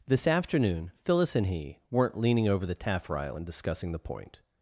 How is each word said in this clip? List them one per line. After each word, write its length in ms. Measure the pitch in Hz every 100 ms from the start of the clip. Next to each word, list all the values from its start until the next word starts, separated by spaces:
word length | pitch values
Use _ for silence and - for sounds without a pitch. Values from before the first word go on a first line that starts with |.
| -
This 180 | 131
afternoon 640 | 165 165 - 160 110 85 85 _
Phyllis 320 | - 175 170
and 100 | 123
he 340 | 98 85 69 - _
weren't 260 | 120 127 -
leaning 300 | 117 117 107
over 180 | 98
the 100 | 90
taffrail 640 | 87 113 92 - 73 71 64
and 80 |
discussing 480 | 85 - - 80 87
the 60 | 82
point. 440 | - 53 50 - _ _